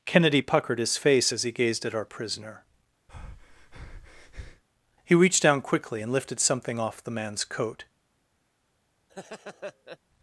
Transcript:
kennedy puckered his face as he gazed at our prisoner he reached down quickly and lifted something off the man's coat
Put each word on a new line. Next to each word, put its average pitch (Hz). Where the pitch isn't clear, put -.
kennedy 156
puckered 131
his 117
face 135
as 113
he 120
gazed 117
at 110
our 107
prisoner 107
he 175
reached 180
down 143
quickly 120
and 113
lifted 131
something 123
off 110
the 127
man's 110
coat -